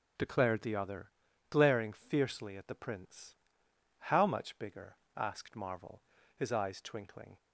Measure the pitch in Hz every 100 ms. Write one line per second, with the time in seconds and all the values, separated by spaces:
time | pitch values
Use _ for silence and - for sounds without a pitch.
0 | _ - 135 - 123 110 113 104 98 98
1 | - _ _ _ _ 151 147 120 110 107
2 | - 151 131 - 107 98 - 107 - 98
3 | 92 - - _ _ _ _ _ _ _
4 | - 160 196 110 - - 104 98 95 -
5 | _ - 110 - - 110 95 90 - -
6 | _ _ _ _ 123 117 98 95 - 110
7 | 98 - 98 98 _